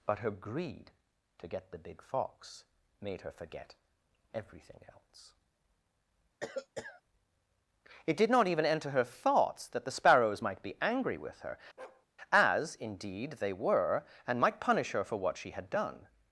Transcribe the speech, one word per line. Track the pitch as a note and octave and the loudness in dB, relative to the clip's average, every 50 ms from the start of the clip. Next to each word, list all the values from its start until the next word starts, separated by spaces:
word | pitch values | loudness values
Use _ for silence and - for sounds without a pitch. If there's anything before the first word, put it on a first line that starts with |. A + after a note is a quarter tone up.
| _ | _
But | - G#2 G2+ | -2 -2 0
her | A#2+ A2 | -2 -4
greed | G2 F#2 F#2+ G#2 A2 D#3+ F3+ D3 F2+ - - - _ _ _ _ _ _ _ _ _ - | -4 -4 -10 -8 -8 -8 -8 -8 -10 -14 -18 -20 _ _ _ _ _ _ _ _ _ -18
to | - | -12
get | E2+ F2+ F#2 - _ | -10 -10 -12 -10 _
the | - | -16
big | E2 E2+ F2 E2 - | -14 -14 -16 -18 -18
fox | - - - C3 A2 - _ _ - - - - _ _ _ _ _ _ _ _ | -12 -6 -4 -4 -4 -4 _ _ -20 -20 -20 -20 _ _ _ _ _ _ _ _
made | F#2+ G2+ F#2+ E2+ | -8 -8 -8 -8
her | - E2 | -10 -12
forget | - - F2 D#2+ - C#2+ - - - _ _ _ _ _ _ _ _ _ _ _ - | -10 -10 -14 -12 -12 -14 -14 -16 -20 _ _ _ _ _ _ _ _ _ _ _ -10
everything | A2 G2 - F2+ E2+ - - - - - - | -10 -10 -10 -20 -20 -20 -20 -20 -20 -20 -20
else. | - - _ _ _ - - - _ _ _ _ _ _ _ _ _ _ _ _ _ _ _ _ _ _ _ _ _ _ - A#3 - C5+ - _ _ - - A5 F5+ - _ _ _ _ _ _ _ _ _ _ _ _ _ _ _ _ _ - - - - | -20 -20 _ _ _ -20 -20 -20 _ _ _ _ _ _ _ _ _ _ _ _ _ _ _ _ _ _ _ _ _ _ -12 -8 -8 -10 -12 _ _ -12 -12 -12 -18 -20 _ _ _ _ _ _ _ _ _ _ _ _ _ _ _ _ _ -20 -20 -8 -4
It | - D#3+ | -2 2
did | - A3 G#3+ | 2 4 4
not | B3+ B3+ G#3+ | 6 4 4
even | F3+ E3+ D#3 D#3 | 4 2 2 2
enter | D3 D#3+ D#3 - C#3+ | 2 2 0 -2 0
her | C#3+ C3+ A#2+ | 2 2 2
thoughts | - - - - C4+ C#4+ G#3+ A#2+ - - - - | 2 -4 -2 0 4 4 4 4 4 0 -10 -14
that | - - B2 - | -8 -8 -6 -6
the | C3 | -6
sparrows | - - - F3+ D#3 B2+ A#2 G#2+ G#2 - | -8 4 8 8 8 8 8 4 2 0
might | A2+ G#2 F#2+ - | -2 -4 -4 -4
be | - G2+ - _ | -8 -10 -6 _
angry | D3 G3 A#3+ C4+ A#3+ D3 G2 D2 | -2 -2 0 0 -2 -4 -4 -4
with | D2 B1 - - | -8 -12 -12 -10
her, | - C2 A#1 - - - - - - - - _ _ _ _ - - _ | -10 -10 -10 -10 -14 -20 -16 -16 -16 -16 -16 _ _ _ _ -20 -2 _
as, | - G3+ F#3 A2 F2+ G#2+ C#3+ E3+ - | 4 6 6 6 4 2 0 -4 -8
indeed, | - B2+ A2 G2+ F2 - G2+ F#2 G2 A#2+ D#3 | -8 -8 -8 -8 -8 -8 -8 -6 -6 -8 -8
they | A#2+ - G#2 G2 | -6 -4 -4 -4
were, | F#2+ F2+ B2 F#3 G#3+ A#2 F2 D#2+ F#2+ C#3+ - - - - - | -4 -2 0 2 2 2 2 2 0 -2 -2 -8 -20 -12 -4
and | - B2 A#2+ | -4 0 2
might | C#3+ G#3 G#3+ - | 2 2 2 0
punish | - - A#3 F3+ B2 - - | 0 2 2 2 0 0 -2
her | A2 F#2+ | -2 -2
for | - A#2 | -2 -4
what | G2+ F#2 F2+ - | -2 -2 -2 -2
she | - - F#2+ | -4 -10 -10
had | - G2 F#2 - | -10 -10 -8 -4
done. | - G3+ G3+ - B1+ - - - _ _ _ _ | -4 -4 -2 -4 -8 -12 -20 -20 _ _ _ _